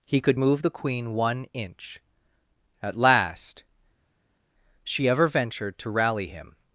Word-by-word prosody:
He 140 -2 +1
could 135 0 +2
move 140 +2 +2
the 170 - +1
Queen 125 -7 -5
one 115 +3 -1
inch. 110 -9 -11 0.8
At - - -7
last, 120 -8 +3 1.2
she 130 -2 0
ever 160 +7 +4
ventured 115 - -3
to 110 - -8
rally 110 -3 0
him. - - -17
125 Hz, 135 wpm, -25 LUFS, 110-135 Hz, 1.2 s, ever